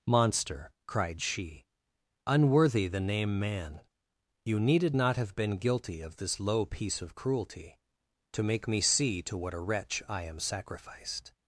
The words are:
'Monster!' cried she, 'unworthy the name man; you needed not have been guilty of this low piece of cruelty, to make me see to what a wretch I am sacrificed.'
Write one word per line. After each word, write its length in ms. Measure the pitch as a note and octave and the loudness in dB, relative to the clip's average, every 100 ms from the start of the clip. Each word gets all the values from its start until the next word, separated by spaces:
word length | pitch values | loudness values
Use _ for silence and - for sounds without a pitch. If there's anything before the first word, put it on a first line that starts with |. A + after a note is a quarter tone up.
| - | 4
'Monster!' 640 | A#2+ A#2 - - C#2+ - _ - | 4 6 2 -4 -8 -12 _ -6
cried 340 | A2 E2+ E2 | -2 -2 -4
she, 440 | - - E2+ D#2 _ _ _ _ _ _ - | -4 -4 -8 -12 _ _ _ _ _ _ 2
'unworthy 600 | D3 C#3+ C#3+ D#3 A2+ F#2 | 6 8 8 6 4 2
the 140 | F#2+ | 0
name 380 | F#2+ G#2 G#2+ G2+ | 0 0 0 0
man; 420 | G2+ G2+ D#2+ D2+ _ _ _ _ _ _ | -2 -4 -6 -12 _ _ _ _ _ _
you 140 | - G#2+ | -2 2
needed 360 | A#2 E3 E3+ | 4 4 4
not 240 | C3+ B2+ | 2 2
have 220 | B2+ G#2+ G2+ | 0 -2 -2
been 220 | G#2+ G2 | -2 0
guilty 420 | A#2+ B2 - D#2+ | 0 0 -4 -8
of 140 | D#2+ - | -10 -8
this 240 | F#2+ - | -6 -2
low 260 | G2+ A2 G2+ | 0 0 0
piece 360 | - G#2 - | -4 -4 -4
of 120 | E2+ | -8
cruelty, 640 | - C3 C3 - - - _ _ _ _ _ _ | -6 -2 -2 -4 -10 -18 _ _ _ _ _ _
to 100 | - | -2
make 240 | G#2+ A2+ - | 0 0 0
me 140 | A2 | 2
see 420 | - - C#3 F2+ | 2 2 0 -2
to 160 | - F#2+ | -6 -6
what 160 | F2+ | -4
a 60 | E2+ | -4
wretch 420 | F2 G#2+ F#2+ - - | -2 -2 -2 -8 -6
I 160 | G2+ | -8
am 160 | E2 E2 | -6 -6
sacrificed.' 920 | - G2 - - - - - - - _ | -6 -6 -8 -12 -12 -14 -10 -10 -12 _